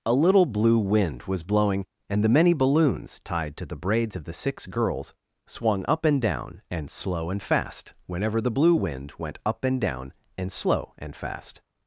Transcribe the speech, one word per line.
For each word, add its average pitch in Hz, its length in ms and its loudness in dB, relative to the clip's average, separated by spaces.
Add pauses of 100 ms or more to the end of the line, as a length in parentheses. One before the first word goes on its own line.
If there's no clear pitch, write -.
A 113 100 2
little 175 340 6
blue 113 320 4
wind 98 440 2
was 95 200 -2
blowing 98 420 2 (240)
and 104 140 2
the 110 60 4
many 165 240 6
balloons 135 680 2
tied 80 380 -4
to 82 100 -6
the 80 80 -8
braids 107 400 -2
of 82 80 -6
the 85 100 -8
six - 320 -4
girls 90 480 -2 (320)
swung 104 420 -2
up 156 180 0
and 147 140 4
down 67 520 -2
and 80 180 -4
slow 85 400 -4
and 98 120 -4
fast - 520 -4 (140)
whenever 104 340 -2
the 117 100 -2
blue 156 240 2
wind 71 440 -2
went 78 260 -8
up - 200 -2
and 131 180 -2
down 65 320 -4 (240)
and 92 140 -4
slow 110 480 -2
and - 160 -10
fast. - 460 -10 (240)